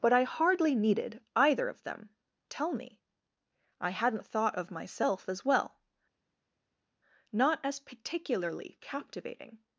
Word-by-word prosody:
But 235 - +5
I 250 +1 +8
hardly 325 +1 +3
needed 220 +1 +1
either 290 - +5
of - - -12
them 215 -1 -9 0.4
tell 310 +4 -2
me. - - -8 0.8
I 180 - -1
hadn't 220 +4 0
thought 220 -1 0
of 180 0 -5
myself 185 +3 -2
as 185 +4 -5
well, 275 -2 +3 1.5
not 270 +9 +4
as 275 0 -2
particularly 250 - -5
captivating!" 280 - -9
245 Hz, 125 wpm, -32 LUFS, 215-290 Hz, 1.5 s, I